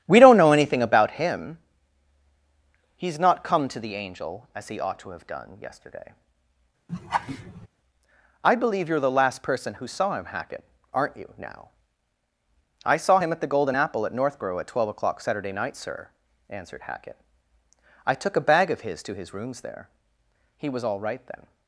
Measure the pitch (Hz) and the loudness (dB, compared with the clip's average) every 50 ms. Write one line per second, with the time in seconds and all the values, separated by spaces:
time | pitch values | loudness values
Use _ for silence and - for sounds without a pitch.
0 | _ - 170 233 269 262 240 202 165 151 147 147 147 139 151 127 120 104 117 110 | _ 6 10 12 12 12 12 10 8 8 6 6 4 2 2 0 2 4 6 4
1 | 107 - - - 156 175 123 85 80 135 165 165 _ _ _ _ _ _ _ _ | 4 4 0 -4 -4 -4 -4 -6 -10 -14 -16 _ _ _ _ _ _ _ _ _
2 | _ _ _ _ _ _ _ _ _ _ _ _ _ _ _ _ _ _ _ _ | _ _ _ _ _ _ _ _ _ _ _ _ _ _ _ _ _ _ _ _
3 | 175 180 151 151 180 185 165 - - - 175 160 139 123 - 123 107 107 98 101 | -6 -6 -2 4 4 4 4 4 0 0 0 0 0 -2 -4 -8 -8 -8 -8 -8
4 | 101 92 90 - 82 78 90 107 - _ _ 104 - - 113 90 69 95 98 - | -10 -10 -10 -10 -10 -10 -10 -12 -16 _ _ -14 -12 -10 -8 -6 -6 -6 -6 -8
5 | - 98 90 82 - - 82 67 57 52 87 104 - - - - _ - - 50 | -12 -16 -16 -16 -14 -12 -14 -12 -12 -16 -20 -16 -16 -16 -16 -18 _ -20 -18 -18
6 | 50 - _ _ _ _ _ _ _ _ _ _ _ _ _ _ _ - 170 - | -18 -20 _ _ _ _ _ _ _ _ _ _ _ _ _ _ _ -14 -14 -14
7 | - - - - - - 135 - - - - - - _ _ _ _ _ _ _ | -10 -6 -6 -6 -6 -6 -14 -14 -14 -18 -20 -20 -20 _ _ _ _ _ _ _
8 | _ _ _ _ _ _ _ _ - 170 226 233 247 233 196 196 175 151 165 151 | _ _ _ _ _ _ _ _ 0 0 2 2 0 -2 -2 -4 -2 -2 -2 0
9 | 135 131 131 135 135 131 123 - - - 135 120 - 117 104 - 127 117 - - | 0 0 2 2 0 0 -2 -4 -4 -4 -4 -4 -4 -10 -12 -10 -14 -14 -6 -4
10 | 185 202 170 104 87 - - 90 - _ - - _ _ _ _ _ _ - 127 | -4 -4 -4 -8 -10 -10 -10 -10 -10 _ -14 -14 _ _ _ _ _ _ -4 -4
11 | 143 - - 113 - - - - 65 52 - - - - _ _ _ _ _ _ | -4 -4 -6 -14 -18 -18 -16 -16 -16 -16 -16 -18 -20 -20 _ _ _ _ _ _
12 | _ _ _ _ _ _ _ _ _ _ _ _ _ _ _ _ - - 143 156 | _ _ _ _ _ _ _ _ _ _ _ _ _ _ _ _ 0 0 0 2
13 | - - 185 190 180 160 165 160 - 139 143 143 147 139 127 139 147 156 - 113 | 4 4 4 4 4 0 -2 -4 -4 -2 0 0 2 2 2 0 -2 -2 -2 -4
14 | 107 90 87 120 131 143 139 _ 110 95 90 87 78 - - 123 113 104 104 - | -4 -4 -2 -2 -2 -2 -2 _ -8 -6 -6 -6 -8 -6 -4 -2 -2 -2 -4 -4
15 | - 95 - - - 123 107 104 95 98 95 101 117 139 - - - - - - | -4 -4 -4 -4 -6 -6 -6 -4 -6 -8 -6 -6 -8 -8 -8 -12 -12 -12 -12 -12
16 | - - _ _ _ _ _ _ _ _ 104 101 87 - - 62 - - 62 - | -14 -18 _ _ _ _ _ _ _ _ -14 -14 -14 -14 -18 -16 -12 -12 -14 -12
17 | - - - _ _ _ _ _ _ _ _ _ _ _ _ _ _ _ _ _ | -14 -18 -20 _ _ _ _ _ _ _ _ _ _ _ _ _ _ _ _ _
18 | _ - 135 - - 196 - 160 143 - 151 170 190 165 127 - - 110 87 - | _ -4 -4 -2 -4 -2 -2 2 4 4 4 4 4 0 -2 -6 -6 -10 -10 -8
19 | - - 101 101 90 - - 98 113 131 123 - - - - - - _ _ _ | -10 -10 -10 -10 -10 -12 -10 -10 -10 -10 -12 -12 -14 -14 -14 -14 -18 _ _ _
20 | _ _ _ _ _ _ _ _ _ _ _ _ - 147 127 123 120 113 101 98 | _ _ _ _ _ _ _ _ _ _ _ _ -8 -6 -6 -4 -4 -4 -4 -4
21 | 104 107 120 131 _ - - - - _ _ _ _ | -4 -6 -6 -8 _ -16 -18 -18 -18 _ _ _ _